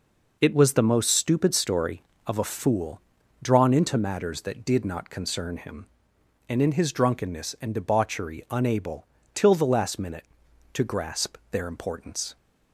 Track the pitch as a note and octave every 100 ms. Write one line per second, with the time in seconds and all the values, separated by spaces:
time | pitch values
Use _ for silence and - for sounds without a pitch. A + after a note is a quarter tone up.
0 | _ _ _ _ D3+ D3+ C#3 - A2+ A#2
1 | - - - E3 F#3 - - F2+ E2 F2+
2 | _ _ - G#2+ G2+ - C#3+ G#2 D#2+ -
3 | _ _ _ _ B2 B2+ B2+ C3 E3+ B2
4 | G2 F#2 F2 D#2 - - A#2 B2+ G2+ F#2
5 | - - F2+ - F2 E2+ - D2+ F2 _
6 | _ _ _ _ - A#2+ C#3+ D3 D#3+ -
7 | B2 A#2 F#2 E2 - - A2 G#2+ F2+ G#2+
8 | G#2+ - E2 D#2+ - A#2+ B2 A2 F2 D#2
9 | _ _ _ - G#3 F3+ C#3 B2 G2 -
10 | F#2 D#2+ _ _ _ _ _ - A2+ G2+
11 | D#2+ - - - _ G2 F2 E2 - E2
12 | F#2 - - - _ _ _